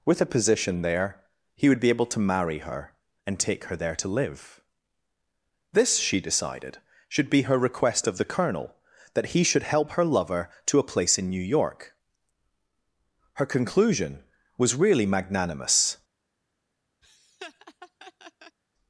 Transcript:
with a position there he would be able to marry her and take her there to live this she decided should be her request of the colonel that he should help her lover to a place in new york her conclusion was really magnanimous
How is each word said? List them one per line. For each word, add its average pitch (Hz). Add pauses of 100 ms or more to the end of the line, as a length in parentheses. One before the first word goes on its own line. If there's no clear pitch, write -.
with -
a 147
position 104
there 87 (360)
he 143
would 127
be 120
able 120
to -
marry 92
her 71 (340)
and 98
take -
her 95
there 82
to -
live 98 (1120)
this 240
she -
decided 65 (300)
should 139
be 139
her 131
request 123
of 95
the 110
colonel 107 (400)
that -
he 175
should -
help 147
her 175
lover 92 (180)
to 143
a -
place -
in 92
new 92
york 98 (1400)
her 139
conclusion 123 (340)
was 120
really 147
magnanimous 90 (3000)